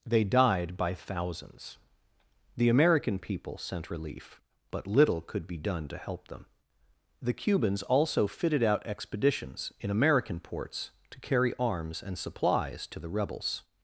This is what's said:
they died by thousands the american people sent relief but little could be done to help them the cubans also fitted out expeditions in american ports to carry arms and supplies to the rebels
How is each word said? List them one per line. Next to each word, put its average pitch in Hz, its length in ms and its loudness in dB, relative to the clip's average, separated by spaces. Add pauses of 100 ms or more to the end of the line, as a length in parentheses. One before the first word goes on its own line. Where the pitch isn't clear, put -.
they 113 180 4
died 98 540 4
by 90 180 0
thousands - 800 -6 (800)
the 117 120 6
american 139 500 4
people - 400 -6
sent - 320 -6
relief 80 500 -8 (320)
but - 160 -6
little 107 320 4
could 85 260 -4
be 85 120 -6
done 80 320 -4
to 82 80 -8
help - 320 -8
them - 160 -12 (760)
the 120 120 -2
cubans 117 480 2
also 131 440 2
fitted 147 380 0
out 104 240 2
expeditions - 920 -2
in 104 100 -4
american 120 500 2
ports - 520 -8 (180)
to - 100 -16
carry 127 400 2
arms 85 420 -2
and 95 160 -6
supplies 107 680 -2
to - 120 -10
the 85 100 -8
rebels - 540 -4 (200)